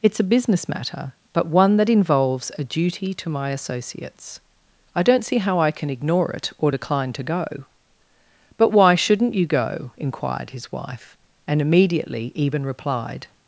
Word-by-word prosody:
"It's 215 Hz, -1 st, +2 dB
a -, -, +4 dB
business 225 Hz, -2 st, +2 dB
matter 130 Hz, +2 st, -7 dB, 0.2 s
but 170 Hz, -, 0 dB
one 190 Hz, +5 st, +5 dB
that 210 Hz, +1 st, +3 dB
involves 140 Hz, -, +2 dB
a 150 Hz, -, -4 dB
duty 175 Hz, +8 st, -3 dB
to 185 Hz, -, -8 dB
my 140 Hz, -2 st, -4 dB
associates. 125 Hz, -3 st, -9 dB, 0.6 s
I 175 Hz, -, +2 dB
don't 250 Hz, +2 st, +4 dB
see 245 Hz, -, 0 dB
how 195 Hz, -5 st, 0 dB
I 155 Hz, -2 st, +3 dB
can 150 Hz, -1 st, -7 dB
ignore 160 Hz, +7 st, 0 dB
it -, -, -6 dB
or 150 Hz, -1 st, +2 dB
decline 135 Hz, -1 st, -3 dB
to 135 Hz, -, -7 dB
go." 165 Hz, +5 st, -3 dB, 1.1 s
"But 225 Hz, -1 st, +5 dB
why 190 Hz, -4 st, +8 dB
shouldn't 215 Hz, +6 st, +2 dB
you 180 Hz, -3 st, +2 dB
go?" 145 Hz, -4 st, -2 dB
inquired 135 Hz, -3 st, -6 dB
his 125 Hz, -2 st, -12 dB
wife, 125 Hz, -4 st, -11 dB, 0.3 s
and 150 Hz, 0 st, +1 dB
immediately 155 Hz, -7 st, +2 dB
Eben 145 Hz, -1 st, -1 dB
replied. 135 Hz, -2 st, -5 dB
160 Hz, 165 wpm, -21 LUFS, 135-190 Hz, 1.1 s, why